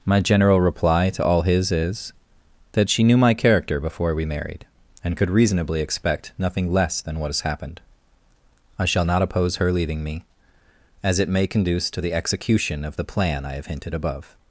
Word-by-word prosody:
My 100 +1 +3
general 100 0 +5
reply 90 +1 +2
to - - -4
all 85 -1 +3
his 95 +1 +2
is, 85 +5 -3 0.6
that 105 -2 +2
she 115 - +3
knew 120 +2 +7
my 120 -2 +6
character 110 -10 +2
before 80 +1 -3
we 80 0 -3
married, 75 -2 -7 0.4
and 85 0 -3
could 100 0 0
reasonably 90 -7 +2
expect 75 - -3
nothing 90 -1 -2
less 90 -3 +1
than 80 0 -8
what 75 -1 -4
has 75 - -1
happened. - - -7 1.0
I 95 - 0
shall 90 0 +2
not 90 +2 +1
oppose 90 -1 0
her 90 -1 +1
leaving 80 -3 -2
me, 75 +3 -8 0.8
as 95 -1 +2
it 100 - +1
may 95 +1 +2
conduce 90 -3 -1
to 90 - -6
the 85 -1 -3
execution 90 -2 -1
of 75 -1 -8
the - - -4
plan 80 -9 -2
I 70 - -8
have 70 +2 -10
hinted 75 -4 -9
above. - - -6
90 Hz, 190 wpm, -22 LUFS, 80-95 Hz, 1.0 s, knew